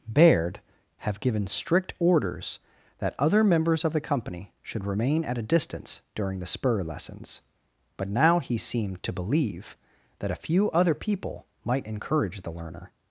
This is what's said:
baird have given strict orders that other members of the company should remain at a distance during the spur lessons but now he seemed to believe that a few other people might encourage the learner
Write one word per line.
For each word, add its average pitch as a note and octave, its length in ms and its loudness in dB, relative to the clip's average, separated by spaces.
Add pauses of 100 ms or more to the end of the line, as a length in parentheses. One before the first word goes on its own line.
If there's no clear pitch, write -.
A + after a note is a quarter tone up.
baird G#2 520 6 (400)
have G2+ 200 -2
given G#2+ 280 0
strict - 520 0
orders A#2+ 600 2 (400)
that G2 180 0
other F#3+ 260 4
members E3 400 4
of D#3 100 0
the D#3 80 0
company G2 600 -4
should G2 240 -6
remain A#2+ 400 0
at B2 120 -2
a A#2 60 -4
distance - 580 -2 (120)
during F#2+ 260 -2
the F2+ 60 -4
spur A2 380 0
lessons - 580 -8 (560)
but G2 120 -4
now D#3 300 4
he B2+ 180 -2
seemed G#2 460 -2
to G2+ 100 -4
believe F#2+ 600 -2 (440)
that G2+ 120 -2
a - 40 -2
few F#3+ 360 0
other F3+ 220 2
people - 540 -4 (180)
might B2 220 -2
encourage G#2 540 -2
the E2+ 100 -8
learner E2+ 400 -10 (180)